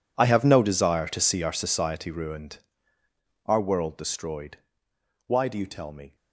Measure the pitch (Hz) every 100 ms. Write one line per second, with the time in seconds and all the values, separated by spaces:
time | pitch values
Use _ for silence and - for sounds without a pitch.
0 | _ - 123 117 139 135 104 92 90 82
1 | 78 - - 95 82 - - - 82 80
2 | 85 82 78 78 76 - _ _ _ _
3 | _ _ _ _ - 110 98 92 80 71
4 | 78 - 82 76 73 - _ _ _ _
5 | _ _ - 123 131 107 95 - 76 73
6 | 71 _ _